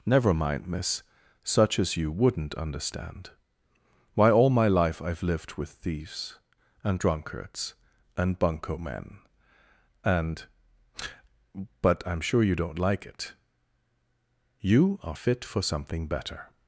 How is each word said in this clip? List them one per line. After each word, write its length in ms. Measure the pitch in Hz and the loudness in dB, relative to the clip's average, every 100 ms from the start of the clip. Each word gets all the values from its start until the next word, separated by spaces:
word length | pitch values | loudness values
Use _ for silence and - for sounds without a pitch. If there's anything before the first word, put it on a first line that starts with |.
"Never 280 | - 131 117 | 4 4 4
mind, 340 | 82 73 71 87 | 2 0 -4 -6
miss, 360 | 87 - - _ _ _ _ | -6 -4 -6 _ _ _ _
such 360 | - - 107 - | 0 4 4 4
as 180 | 90 - | -2 0
you 140 | 78 | -2
wouldn't 440 | 82 127 - 76 | 2 2 2 -6
understand. 760 | - 80 69 - - 82 - 90 _ _ _ _ _ _ _ _ | -6 -6 -6 -8 -8 -12 -14 -18 _ _ _ _ _ _ _ _
Why, 180 | - 107 | 4 6
all 180 | 110 135 | 8 6
my 180 | 123 110 | 6 4
life 340 | 90 85 80 | 6 4 0
I've 220 | 87 85 | -6 -2
lived 320 | 87 82 - | -2 -2 -4
with 140 | - 73 | -8 -8
thieves, 680 | - 92 78 78 - - - _ _ _ _ | -6 -6 -6 -8 -12 -12 -16 _ _ _ _
and 160 | 107 92 | -4 0
drunkards, 760 | 95 78 - 53 50 - - _ _ _ _ - | 0 0 -6 -12 -12 -10 -12 _ _ _ _ -2
and 240 | 90 90 | 0 2
bunco 380 | 87 80 - 80 | 0 0 -8 -8
men, 420 | 80 52 50 - _ _ _ _ _ _ _ _ | -8 -10 -12 -20 _ _ _ _ _ _ _ _
and" 420 | 107 90 80 80 - _ _ _ _ - - - _ _ _ 95 98 _ | 0 0 0 -6 -12 _ _ _ _ -14 -14 -16 _ _ _ -14 -14 _
"But 240 | 92 87 90 | 2 2 -2
I'm 160 | 85 | -6
sure 220 | - 123 | 0 2
you 120 | 107 85 | 4 2
don't 240 | 82 78 | -2 -2
like 260 | 92 101 - | -2 -2 -8
it. 280 | - - - _ _ _ _ _ _ _ _ _ _ _ _ | -14 -16 -16 _ _ _ _ _ _ _ _ _ _ _ _
You 400 | 92 117 190 196 | 4 6 6 0
are 140 | 82 | -8
fit 300 | 76 - 123 | -4 -2 -2
for 180 | - 104 | -4 -4
something 460 | - 76 71 82 78 | -2 -4 -4 -6 -4
better." 460 | 71 - - - _ | -6 -6 -14 -18 _